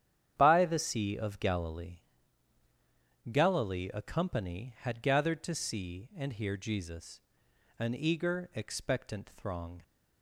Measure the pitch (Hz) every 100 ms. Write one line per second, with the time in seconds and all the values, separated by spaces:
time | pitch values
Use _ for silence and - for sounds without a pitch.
0 | _ _ _ - 143 170 175 160 - 117
1 | 101 101 107 101 98 90 82 80 85 87
2 | _ _ _ _ _ _ _ _ _ _
3 | _ _ 123 120 180 180 104 92 90 107
4 | - 160 180 120 92 87 123 - 127 117
5 | 139 139 151 160 - 160 - 110 90 87
6 | 117 202 139 104 104 98 110 104 87 82
7 | - - _ _ _ _ _ _ 117 123
8 | 160 165 175 180 180 - - - - 127
9 | - 101 - - 107 87 85 90 - _
10 | _ _